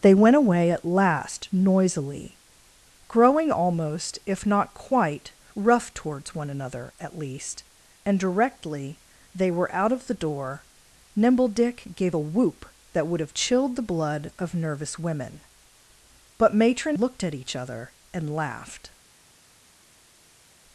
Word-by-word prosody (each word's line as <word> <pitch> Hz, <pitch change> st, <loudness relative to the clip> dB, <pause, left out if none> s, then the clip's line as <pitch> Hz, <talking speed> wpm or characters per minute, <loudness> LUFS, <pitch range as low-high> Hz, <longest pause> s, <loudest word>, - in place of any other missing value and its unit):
They 200 Hz, -2 st, +10 dB
went 220 Hz, +6 st, +9 dB
away 175 Hz, -12 st, +5 dB
at 165 Hz, -, -2 dB
last 180 Hz, -1 st, +1 dB
noisily; 185 Hz, -7 st, +1 dB, 0.7 s
growing 270 Hz, +7 st, +5 dB
almost, 165 Hz, -2 st, -1 dB
if 195 Hz, +1 st, -3 dB
not 205 Hz, 0 st, +2 dB
quite, 230 Hz, -, -1 dB, 0.2 s
rough 235 Hz, +3 st, +3 dB
towards 150 Hz, -2 st, -9 dB
one 150 Hz, -3 st, -7 dB
another, 130 Hz, -3 st, -10 dB
at 175 Hz, -, -12 dB
least, 140 Hz, -2 st, -9 dB, 0.4 s
and 200 Hz, -2 st, +2 dB
directly 180 Hz, -, -2 dB, 0.4 s
they 185 Hz, 0 st, +1 dB
were 180 Hz, +1 st, -1 dB
out 200 Hz, +5 st, +1 dB
of 260 Hz, 0 st, -3 dB
the 245 Hz, -, -2 dB
door, 140 Hz, -5 st, -6 dB, 0.5 s
Nimble 250 Hz, +4 st, +5 dB
Dick 235 Hz, -1 st, -1 dB
gave 180 Hz, 0 st, -1 dB
a 165 Hz, -, 0 dB
whoop 155 Hz, +12 st, -1 dB, 0.3 s
that 160 Hz, -3 st, 0 dB
would 170 Hz, 0 st, -2 dB
have 155 Hz, -2 st, -6 dB
chilled 250 Hz, +1 st, +2 dB
the 270 Hz, -, -4 dB
blood 155 Hz, -, -3 dB
of 180 Hz, -1 st, -6 dB
nervous 155 Hz, -3 st, -5 dB
women. 160 Hz, -7 st, -7 dB, 1.0 s
But 220 Hz, -2 st, +5 dB
matron 240 Hz, +7 st, +3 dB
looked 250 Hz, -3 st, -2 dB
at 170 Hz, -5 st, -3 dB
each 130 Hz, 0 st, -8 dB
other 125 Hz, -1 st, -10 dB, 0.2 s
and 165 Hz, -5 st, -5 dB
laughed. 150 Hz, -1 st, -7 dB
180 Hz, 135 wpm, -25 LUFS, 150-225 Hz, 1.0 s, They